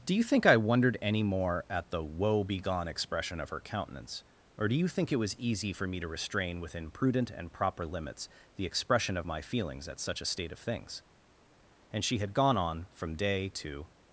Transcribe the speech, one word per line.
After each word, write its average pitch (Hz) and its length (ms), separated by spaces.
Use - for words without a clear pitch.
Do 180 120
you 226 80
think 226 240
I 139 100
wondered 117 420
any 107 220
more 92 480
at 90 220
the 82 120
woe 98 400
begone 95 440
expression 82 520
of 73 120
her 80 80
countenance, - 640
or 107 100
do 110 60
you 170 140
think 170 240
it 135 80
was 104 180
easy 107 360
for 98 120
me 92 140
to 85 80
restrain 87 520
within 82 300
prudent 123 400
and 85 240
proper 95 320
limits 80 420
the 98 100
expression - 500
of 87 120
my 78 160
feelings 76 480
at 67 100
such - 220
a 71 60
state 85 260
of - 60
things? - 440
And 104 120
she 120 140
had 101 140
gone 135 240
on 85 340
from 80 260
day 98 320
to 73 400